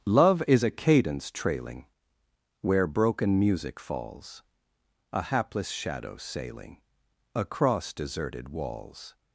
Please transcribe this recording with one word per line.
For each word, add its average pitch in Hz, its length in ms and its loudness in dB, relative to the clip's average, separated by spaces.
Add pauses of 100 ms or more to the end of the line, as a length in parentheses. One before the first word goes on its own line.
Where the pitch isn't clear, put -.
Love 165 400 6
is 123 180 6
a 110 60 2
cadence 85 600 2
trailing 62 560 -4 (760)
Where 95 260 2
broken 98 500 2
music 90 440 0
falls, - 640 -12 (680)
A 95 100 -4
hapless 107 480 -4
shadow 58 460 -8
sailing 58 680 -12 (520)
Across 117 600 -2
deserted 67 580 -8
walls. 58 680 -10 (180)